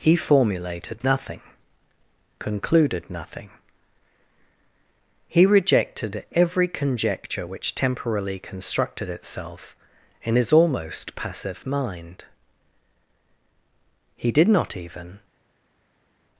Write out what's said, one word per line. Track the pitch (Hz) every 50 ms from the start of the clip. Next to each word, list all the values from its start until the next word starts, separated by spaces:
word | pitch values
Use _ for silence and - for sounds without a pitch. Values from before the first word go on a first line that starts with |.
He | - 156 170
formulated | 165 - - 147 139 127 107 95 87 87 90 87 87 - - - - -
nothing; | 131 135 131 - - 85 82 - - _ _ _ _ _ _ _ _ _ _ _ _ _ _ _ _ _ _
concluded | - - 107 101 - - 160 165 156 123 - 87 - -
nothing; | 87 85 78 _ - - 110 101 - _ _ _ _ _ _ _ _ _ _ _ _ _ _ _ _ _ _ _ _ _ _ _ _ _ _ _ _ _ _ _ _ _ _
he | _ - 165 185
rejected | 196 208 196 185 - 143 120 107 - _ - - 104 98 104 - _
every | - 170 180 165 - 185 180
conjecture | 180 - - 147 143 127 113 - 107 95 - - - - - 90
which | 87 95 - - - -
temporarily | - 135 127 127 - - 120 110 104 98 98 98 95
constructed | - - 101 92 - - - - 127 - _ - 107 90
itself | 87 87 - - - 95 85 85 87 - - - - _ _ _ _ _ _ _ _ _
in | - 113 113
his | 123 120 - 156
almost | 160 170 165 139 90 80 80 - - - - _
passive | - - 98 90 - - 98 90 - -
mind. | 127 139 143 135 107 92 85 82 85 87 - - _ _ _ _ _ _ _ _ _ _ _ _ _ _ _ _ _ _ _ _ _ _ _ _ _ _ _ _ _ _ _ _ _ _ _ _ _ _
He | _ - 120
did | 107 - -
not | 202 214 160 104 - -
even | 95 87 85 - - 85 87 92 104 _ _ _ _ _ _ _ _ _ _ _ _ _ _ _ _ _ _ _ _ _ _ _